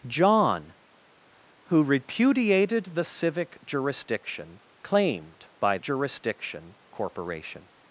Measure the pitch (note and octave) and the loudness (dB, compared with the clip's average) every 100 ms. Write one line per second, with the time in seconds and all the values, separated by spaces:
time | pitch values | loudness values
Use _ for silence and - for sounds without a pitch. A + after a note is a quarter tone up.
0 | B2+ C3+ F#3 A3 D#3 F2 D#2 - _ _ | -6 2 4 6 4 0 -6 -20 _ _
1 | _ _ _ _ _ _ - E3 C#3+ C3+ | _ _ _ _ _ _ 0 2 4 0
2 | - - B3+ C4+ A3 F#3+ G3 A3+ F#3 E3+ | 0 2 2 4 4 4 2 0 -2 -6
3 | D#3 - E3 D#3 E3 - - C#3+ C#3 C#3 | -4 -2 -2 -2 -8 -10 -6 -2 -2 -4
4 | - A2 - - E2 E2+ _ _ - G3+ | -4 -6 -6 -12 -14 -18 _ _ 0 2
5 | F#3+ F#2+ D#2 - - _ G2+ G2 - C3+ | 2 -2 -8 -20 -20 _ 0 0 -2 -2
6 | C#3 - A2+ - - D#2 E2 - _ - | -2 -2 -4 -4 -10 -12 -16 -20 _ -6
7 | F#2+ - F2 E2 - - - _ _ | -6 -4 -8 -8 -10 -16 -20 _ _